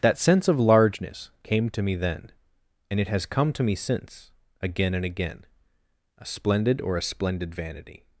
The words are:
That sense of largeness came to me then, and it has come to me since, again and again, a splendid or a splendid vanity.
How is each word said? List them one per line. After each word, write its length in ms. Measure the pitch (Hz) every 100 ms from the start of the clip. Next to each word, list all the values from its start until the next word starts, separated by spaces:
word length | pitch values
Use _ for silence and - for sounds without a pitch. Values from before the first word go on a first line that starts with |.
That 160 | 117 -
sense 300 | - 185 185
of 120 | 147
largeness 680 | 113 110 110 - - - - _
came 260 | - 110 113
to 140 | 110
me 120 | 98
then, 360 | 90 87 - - _ _ _ _ _ _
and 100 | 101
it 80 | 101
has 200 | 101 -
come 260 | - 151
to 80 | 147
me 140 | 117
since, 560 | 95 - 127 - - - _ _ _
again 360 | 95 87 95
and 100 | 92
again, 400 | 90 87 87 - - _ _ _ _ _ _ _
a 80 |
splendid 560 | - - 104 104 110 127
or 160 | 92 87
a 60 |
splendid 500 | - - 92 92 87
vanity. 540 | 85 82 76 - - _ _